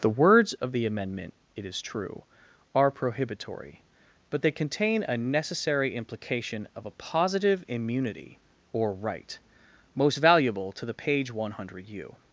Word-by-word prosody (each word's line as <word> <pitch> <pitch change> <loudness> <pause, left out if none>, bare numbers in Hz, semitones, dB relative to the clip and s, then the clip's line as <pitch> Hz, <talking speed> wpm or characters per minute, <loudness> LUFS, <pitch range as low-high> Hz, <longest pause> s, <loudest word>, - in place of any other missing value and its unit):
The - - +4
words 200 - +7
of 125 - -5
the 120 -3 0
amendment, 95 -4 -6 0.2
it 105 - -10
is 95 -1 -6
true, - - -8 0.5
are 135 +1 +6
prohibitory, 125 -4 -6 0.5
but 145 - -2
they 160 - +5
contain 210 +9 0
a 125 - -1
necessary 140 +1 0
implication 115 -1 -6
of - - -12
a - - -12
positive 195 +2 +1
immunity, 120 -1 -5 0.3
or 110 -2 0
right, 105 +3 -7 0.6
most 140 +1 +3
valuable 130 - +5
to 120 - -10
the 115 - -6
Page 140 -4 -1
one 110 -2 -5
hundred 95 -2 -12
U. 100 -3 -13
125 Hz, 145 wpm, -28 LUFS, 110-150 Hz, 0.6 s, words